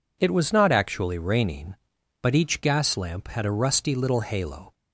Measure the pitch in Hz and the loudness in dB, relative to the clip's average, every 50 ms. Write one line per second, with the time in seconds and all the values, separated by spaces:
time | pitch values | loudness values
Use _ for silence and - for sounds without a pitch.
0 | _ _ _ _ 185 175 180 180 156 - 214 214 208 185 135 104 101 - - - | _ _ _ _ 0 2 2 0 0 2 4 4 4 6 4 2 2 0 -4 -4
1 | 98 90 90 85 80 90 107 120 117 90 73 71 73 82 92 _ _ _ _ _ | -2 -2 -2 -4 -2 0 0 2 0 0 -4 -6 -10 -12 -14 _ _ _ _ _
2 | _ _ _ _ - 123 127 151 170 - - - - 151 143 151 143 - - 107 | _ _ _ _ -2 2 4 4 2 2 -2 -2 0 0 2 2 0 0 -2 -4
3 | 92 85 85 98 - - - 117 104 104 104 104 120 135 135 - - 151 139 127 | -4 -4 -6 -8 -8 -8 -6 -4 -2 -2 0 0 0 0 0 0 0 0 -2 0
4 | 127 131 127 120 110 - 110 98 90 76 76 73 - - _ _ _ _ | 0 0 0 0 0 -2 -4 -4 -4 -4 -8 -12 -16 -20 _ _ _ _